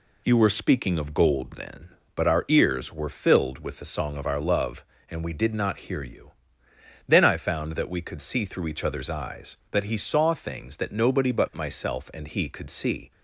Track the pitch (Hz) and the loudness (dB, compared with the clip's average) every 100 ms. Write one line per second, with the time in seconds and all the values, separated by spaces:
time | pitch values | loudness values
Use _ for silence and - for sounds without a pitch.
0 | _ _ - 120 110 - - 131 101 82 | _ _ 2 6 6 4 4 2 2 -2
1 | 73 73 80 69 62 - 50 - - - | -2 4 4 4 -4 -10 -12 -14 -18 -20
2 | _ - 82 82 - 151 92 65 - 78 | _ 0 2 2 4 4 4 0 -6 -6
3 | 76 - 165 123 65 65 71 - - - | -6 -2 4 4 4 -6 -10 -8 -4 -2
4 | 76 71 69 71 78 82 62 58 _ _ | -2 -4 -2 -2 0 0 0 -6 _ _
5 | _ 82 82 78 113 107 98 - - 85 | _ -8 -6 -2 -2 0 -4 -4 -8 -8
6 | 65 55 - _ _ _ _ _ - - | -8 -14 -20 _ _ _ _ _ -20 -20
7 | - 160 156 82 - 80 78 80 80 90 | 4 6 6 2 -2 -2 -4 -4 -2 -4
8 | 85 80 - 127 101 - 82 78 80 69 | -6 -6 -2 -2 -4 -4 -4 -2 -4 -4
9 | 64 78 58 50 - - _ 101 101 107 | -4 -4 -6 -10 -12 -14 _ -4 0 2
10 | - 151 160 165 - 62 60 69 - 104 | 4 4 2 0 -6 -10 -10 -6 -4 2
11 | 120 131 127 110 - - 76 - - 64 | 2 4 0 0 0 -2 -2 0 -2 -4
12 | - 78 73 - 76 - - - 127 87 | -8 -12 -6 -4 -4 -6 -2 0 0 -4
13 | - _ | -10 _